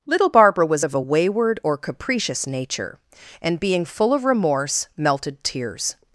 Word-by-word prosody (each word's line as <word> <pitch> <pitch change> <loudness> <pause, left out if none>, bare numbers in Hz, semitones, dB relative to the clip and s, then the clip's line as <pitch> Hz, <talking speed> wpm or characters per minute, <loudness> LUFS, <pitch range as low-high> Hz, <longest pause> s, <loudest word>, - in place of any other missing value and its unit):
Little 360 +5 +3
Barbara 205 - +7
was 155 -1 0
of 155 -4 -2
a 135 - +1
wayward 195 - +1
or 150 -1 0
capricious 200 - -3
nature, 130 -1 -6 0.4
and, 165 0 -2
being 185 -3 0
full 220 +8 0
of 285 -2 -1
remorse, 150 - +1
melted 145 -1 -2
tears. 120 -8 -4
165 Hz, 155 wpm, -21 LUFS, 140-225 Hz, 0.4 s, Barbara